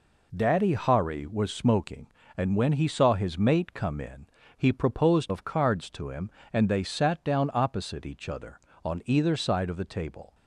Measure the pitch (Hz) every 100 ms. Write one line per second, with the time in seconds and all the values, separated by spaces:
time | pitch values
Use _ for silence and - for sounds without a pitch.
0 | _ _ _ 90 113 175 202 131 - 120
1 | 82 76 73 104 104 - 123 107 - -
2 | - _ - - 92 98 131 143 156 -
3 | 131 107 98 82 107 165 180 - 90 73
4 | 64 67 73 _ - _ 135 123 131 -
5 | 160 170 - 95 - 160 135 98 - -
6 | 71 67 101 - - 117 104 101 92 -
7 | 147 170 - 139 143 120 131 - - 76
8 | - 69 - 69 - - _ _ 85 87
9 | - 139 160 151 - 92 90 87 92 -
10 | 78 - - _